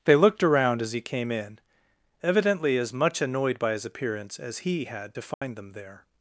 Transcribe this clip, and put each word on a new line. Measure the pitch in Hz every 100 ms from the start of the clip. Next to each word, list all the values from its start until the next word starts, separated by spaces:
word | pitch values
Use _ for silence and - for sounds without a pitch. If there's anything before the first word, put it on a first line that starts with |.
They | -
looked | 147 202 214
around | 175 143 127 117
as | 113
he | 117
came | - 131 120
in, | 117 104 107 _ _ _ _ _ _
evidently | 170 196 202 190 156 127
as | 120
much | 123 160 -
annoyed | 135 131 135 127
by | 113
his | 107
appearance | 110 - 123 107 101 -
as | 127 113
he | 185 175 120
had | 113 107
to | 147
find | - - 135
them | 107 101
there. | 101 98 98 _ _